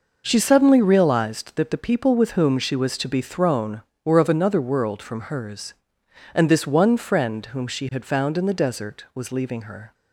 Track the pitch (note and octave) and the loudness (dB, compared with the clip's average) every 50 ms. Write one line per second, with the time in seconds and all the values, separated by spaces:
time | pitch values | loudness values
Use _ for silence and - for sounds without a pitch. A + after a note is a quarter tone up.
0 | _ _ _ _ _ - - A3+ - - C#4 C#4 C4+ C#4 C4+ B3+ A3 F#3 F#3+ G3 | _ _ _ _ _ 0 0 0 4 4 4 6 8 6 6 6 6 6 4 6
1 | F3+ D3+ B2+ A#2 A2 G#2+ A2+ - - - _ - D#3 - - D3+ - - A#3+ A#3 | 6 4 4 2 0 -2 -6 -12 -16 -10 _ -6 -4 -4 -4 -6 -2 -2 -2 0
2 | - C4+ B3+ A#3 A3+ - - F#3+ E3 C#3 C3 B2+ - - C#3+ C3 C3 B2+ - - | 2 2 2 2 0 0 2 0 2 2 2 0 -2 -4 -2 -2 -2 -4 -4 -6
3 | - C3+ C#3 C3 B2 - - - F3+ F3 D3 A#2+ G#2+ G#2+ G#2+ A2 _ _ _ _ | -6 -4 -4 -4 -4 -6 -4 -2 0 0 0 -2 -2 -6 -8 -12 _ _ _ _
4 | _ D#3 D#3+ E3 D#3 E3 D#3+ D#3 F3+ G#3 G3+ E3+ B2+ A#2+ C#3 C3+ A#2 G#2+ G2 - | _ 2 2 2 4 4 0 0 0 0 0 -2 -2 -2 -2 -2 -2 -2 -4 -8
5 | - - A#2+ A2+ G#2+ - D#3 C3+ A2+ G#2 G#2 G2 - - - _ _ _ _ _ | -10 -10 -10 -10 -8 -8 -8 -8 -8 -10 -12 -14 -16 -18 -20 _ _ _ _ _
6 | _ _ _ - - - - - E3+ D3 D#3+ D3+ - D3 C3+ D#3 F#3+ A3+ A#3+ A3+ | _ _ _ -20 -20 -6 0 0 4 4 4 2 2 0 2 4 4 4 2 0
7 | - - G#3 E3+ C3 A2+ A2 A2 G#2+ - - C3+ B2 A#2 - - C#3 B2+ C3 C3 | 0 0 0 0 0 0 -4 -8 -10 -8 -8 -8 -6 -6 -8 -8 -8 -6 -6 -8
8 | - - D3 C3+ C3+ D3 D#3 F3+ F3+ G3 G3 F#3 D#3 C3 A#2 - G#2+ G#2 - - | -6 -2 -2 -2 0 -2 -2 -2 -2 -2 0 0 -2 -2 -2 -6 -12 -12 -14 -16
9 | - _ _ C3 A#2+ - B2+ C3 C3 B2 B2 A#2 G#2 G#2 G2 G2+ A2 - _ _ | -20 _ _ -12 -10 -6 -6 -6 -4 -4 -8 -10 -10 -12 -16 -16 -18 -20 _ _
10 | _ _ | _ _